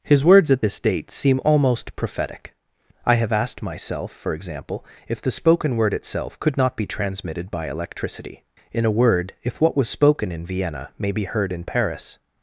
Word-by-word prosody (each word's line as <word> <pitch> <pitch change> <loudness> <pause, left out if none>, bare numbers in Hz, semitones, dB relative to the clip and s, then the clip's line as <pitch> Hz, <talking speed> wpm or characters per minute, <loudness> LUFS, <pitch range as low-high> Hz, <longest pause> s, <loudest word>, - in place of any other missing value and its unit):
His 145 -1 +4
words 190 -2 +9
at 135 -3 +3
this 105 -2 0
date - - -1
seem 135 -2 +3
almost 145 -5 +2
prophetic: - - -6 0.5
"I 120 - +5
have 115 -2 0
asked 105 - 0
myself, - - -5
for - - -5
example, 80 -4 -7 0.2
if 115 -1 -4
the - - -2
spoken 160 -1 +3
word 110 -3 +1
itself - - -3
could 155 -3 0
not 130 -1 +1
be 105 - -3
transmitted 95 -3 -4
by 80 -4 -5
electricity; 85 +4 -7 0.3
in 115 0 -1
a 110 - +3
word, 105 -6 +2
if 125 +3 -5
what 160 - +4
was 135 -6 +3
spoken 145 -10 +3
in 85 0 -7
Vienna 90 -7 -5
may 100 -2 -1
be 100 +1 -2
heard 100 0 -2
in 85 -1 -6
Paris. - - -3
110 Hz, 190 wpm, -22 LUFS, 90-130 Hz, 0.5 s, words